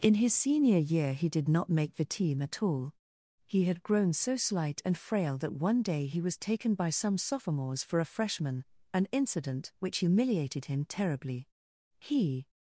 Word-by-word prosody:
In 215 Hz, 0 st, +7 dB
his 230 Hz, +1 st, +4 dB
senior 275 Hz, -, +5 dB
year 155 Hz, -3 st, +1 dB
he 165 Hz, +6 st, -1 dB
did 155 Hz, -1 st, -1 dB
not 170 Hz, +5 st, +3 dB
make 155 Hz, -3 st, 0 dB
the 160 Hz, -, -1 dB
team 155 Hz, -6 st, -1 dB
at 140 Hz, +9 st, -5 dB
all. 145 Hz, -7 st, -1 dB, 0.5 s
He 195 Hz, -3 st, +2 dB
had 175 Hz, -1 st, -1 dB
grown 205 Hz, -5 st, +3 dB
so 255 Hz, -, 0 dB
slight 165 Hz, -, 0 dB
and 180 Hz, -1 st, 0 dB
frail 170 Hz, -6 st, -1 dB
that 155 Hz, +2 st, -4 dB
one 210 Hz, -, +2 dB
day 160 Hz, -9 st, -1 dB
he 170 Hz, +5 st, -3 dB
was 180 Hz, -1 st, -2 dB
taken 220 Hz, +1 st, 0 dB
by 180 Hz, -3 st, -1 dB
some 195 Hz, +4 st, +1 dB
sophomores 145 Hz, -, -2 dB
for 170 Hz, -, 0 dB
a 165 Hz, -, 0 dB
freshman, 150 Hz, -10 st, -3 dB, 0.3 s
an 185 Hz, +1 st, +2 dB
incident 170 Hz, -, -2 dB
which 185 Hz, -1 st, -2 dB
humiliated 175 Hz, -, +1 dB
him 140 Hz, +1 st, -2 dB
terribly. 135 Hz, -10 st, -4 dB, 0.5 s
He 155 Hz, -, -1 dB
170 Hz, 180 wpm, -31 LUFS, 145-210 Hz, 0.5 s, In